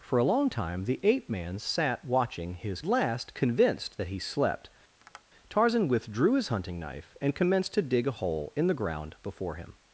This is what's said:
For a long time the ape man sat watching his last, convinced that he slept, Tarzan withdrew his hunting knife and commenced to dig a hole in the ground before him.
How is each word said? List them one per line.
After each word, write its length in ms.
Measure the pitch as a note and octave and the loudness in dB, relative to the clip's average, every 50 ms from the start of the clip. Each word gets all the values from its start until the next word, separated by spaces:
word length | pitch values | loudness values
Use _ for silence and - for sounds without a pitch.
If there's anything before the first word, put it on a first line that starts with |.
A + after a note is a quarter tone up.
For 160 | - - C3+ | -2 2 2
a 80 | A#2+ A#2+ | 4 4
long 240 | D3+ G#3+ C4+ C#4+ B3+ | 4 4 4 2 0
time 360 | - A#2 F#2 E2 F2 F#2 F#2+ | 0 0 -2 -2 -2 -2 -2
the 140 | A2+ C3 - - | -2 -2 2 2
ape 260 | G3+ B3 C3+ - - | 2 2 2 0 -4
man 300 | A2+ F#2 E2+ F2 F#2 G#2 | -4 -4 -4 -4 -6 -6
sat 440 | - - - - D#3 C3+ B2 - - | -6 -4 -2 0 0 0 0 -2 -2
watching 520 | C3 B2 B2+ B2 - - - E2+ E2+ F#2 | 0 2 2 2 0 -2 -6 -6 -6 -6
his 260 | E2+ - G#2+ F#2 - - | -6 -4 -4 -4 -4 -2
last, 480 | F3 A#3 C4 G3 B2 A#2 B2 - - - | 0 0 2 2 0 -2 -4 -6 -12 -4
convinced 640 | - C#3 B2 A#2 D3+ A#3+ A#3 - - - - - | 0 0 0 4 4 4 4 4 -2 -8 -12 -6
that 120 | - F#2+ E2+ | -6 -6 -4
he 100 | G2 F#2 | -4 -6
slept, 500 | - - - C#3+ C#3 G2+ - - - - - - - _ _ _ - - _ - _ _ - - _ - | -6 -6 -2 0 0 0 0 -4 -10 -20 -20 -20 -20 _ _ _ -20 -20 _ -20 _ _ -20 -20 _ -4
Tarzan 380 | - G#3 A3+ A#3 A3+ A#3 G3+ | 0 2 2 4 4 2 2
withdrew 460 | C#3 B2 A2+ - A2 G#2 A2+ C#3 G#3 | 4 2 2 0 -2 0 2 4 4
his 160 | C4 C#4 A3 - | 4 2 2 0
hunting 320 | A#2 G2 F2+ F#2+ F2 E2+ | -2 -2 -2 -4 -6 -6
knife 360 | E2 D2 C2 C#2 - - - - | -8 -8 -10 -12 -14 -16 -10 -2
and 140 | - C#3 C#3 | -2 0 2
commenced 380 | - F3+ F3+ F#3+ F#3+ F#3 - - | 2 2 2 2 2 0 0 -2
to 80 | G#3+ | -2
dig 260 | F3 B2+ B2+ B2 A#2+ C3+ | 0 2 2 2 2 0
a 80 | A#2 | -2
hole 360 | - F#2+ F2+ D#2+ D#2 D2 - - | -2 -2 0 0 -2 -4 -4 -2
in 100 | - E3 | 0 0
the 140 | F3+ E3 B2 | 0 0 0
ground 340 | G#2+ F2 D#2 D2+ D2+ D2+ - - | -2 -2 -2 -4 -6 -8 -12 -10
before 320 | - G2+ - - F#2+ F2 D#2 | -12 -12 -8 -6 -6 -6 -6
him. 220 | E2+ E2+ - - _ _ _ | -8 -10 -14 -16 _ _ _